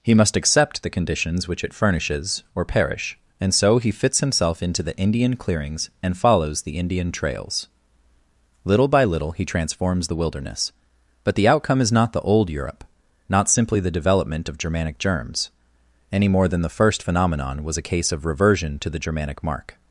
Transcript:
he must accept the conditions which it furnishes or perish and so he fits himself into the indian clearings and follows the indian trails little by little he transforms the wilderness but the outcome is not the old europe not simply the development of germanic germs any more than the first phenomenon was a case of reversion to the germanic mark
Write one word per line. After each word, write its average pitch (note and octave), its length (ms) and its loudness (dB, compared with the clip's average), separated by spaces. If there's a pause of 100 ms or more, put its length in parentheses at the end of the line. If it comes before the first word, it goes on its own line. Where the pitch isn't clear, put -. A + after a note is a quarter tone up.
he A#2 120 4
must G#2+ 200 6
accept - 460 2
the - 80 -6
conditions E2+ 580 -2
which F2 160 -4
it - 120 -10
furnishes E2+ 680 -2 (120)
or F2 100 -2
perish - 540 -2 (200)
and F#2+ 140 0
so G#2+ 240 4
he A#2 140 0
fits - 280 -2
himself F2 440 0
into F2 180 -2
the D#2+ 160 -6
indian A#2 380 2
clearings D#2 560 -6 (100)
and F#2 160 -2
follows E2 460 2
the D#2 160 -6
indian F2 320 -2
trails - 560 -6 (1000)
little G#2+ 220 4
by C#3 160 4
little E2 280 0
he F#2 140 -4
transforms F2+ 640 -2
the E2+ 80 -4
wilderness D#2 560 -6 (520)
but - 120 0
the G2+ 120 4
outcome C3+ 340 2
is A2+ 100 0
not A2+ 220 2
the - 80 -2
old G2+ 280 2
europe C#2+ 340 -8 (460)
not G2 200 2
simply A2+ 300 2
the F2+ 120 0
development D#2+ 580 0
of D2+ 100 -10
germanic E2 420 -4
germs F#2 520 -4 (640)
any G2 160 2
more F#2+ 180 4
than E2+ 140 0
the E2 80 -2
first - 340 0
phenomenon D2+ 640 -2
was D#2 140 -6
a D#2 120 -10
case F2 220 -2
of D2+ 120 -6
reversion E2 560 2
to - 120 -6
the D#2 80 -6
germanic D#2 440 -6
mark - 340 -6 (140)